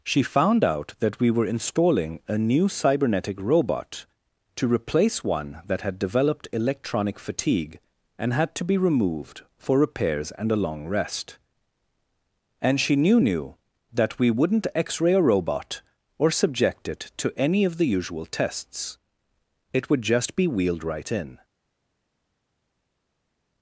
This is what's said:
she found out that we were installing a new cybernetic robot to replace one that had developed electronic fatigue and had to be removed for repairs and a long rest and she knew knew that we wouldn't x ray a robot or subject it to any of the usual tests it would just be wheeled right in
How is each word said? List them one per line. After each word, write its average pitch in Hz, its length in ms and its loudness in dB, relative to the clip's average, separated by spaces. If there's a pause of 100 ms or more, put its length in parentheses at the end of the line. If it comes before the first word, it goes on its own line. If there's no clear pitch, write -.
she - 200 2
found 185 400 4
out 78 360 0
that 107 200 0
we 120 100 4
were 113 160 2
installing 104 800 0
a 107 100 -2
new 123 300 2
cybernetic 127 720 0
robot 98 640 -2 (500)
to 123 120 -2
replace 151 560 0
one 76 420 -4
that 92 160 -2
had 95 160 -6
developed 120 540 0
electronic 113 680 -2
fatigue 95 640 -4 (380)
and 120 160 -2
had 156 220 0
to - 80 -6
be 190 140 0
removed 110 680 0 (140)
for 135 220 0
repairs 80 520 -2
and 110 200 -4
a 110 40 2
long 78 320 -4
rest - 500 -6 (1200)
and 135 180 2
she 147 160 0
knew 175 240 4
knew 85 380 0 (360)
that 113 260 0
we 120 120 4
wouldn't 175 440 0
x - 260 -4
ray 170 140 4
a 190 80 4
robot 95 600 0 (360)
or 156 140 2
subject 120 560 0
it - 300 -10
to - 200 -2
any 180 260 2
of 165 140 -2
the 170 80 2
usual 87 400 -2
tests - 720 -6 (720)
it 127 180 -2
would 135 120 4
just 117 340 0
be 185 120 2
wheeled 90 360 0
right 78 280 -6
in 73 280 -6 (2250)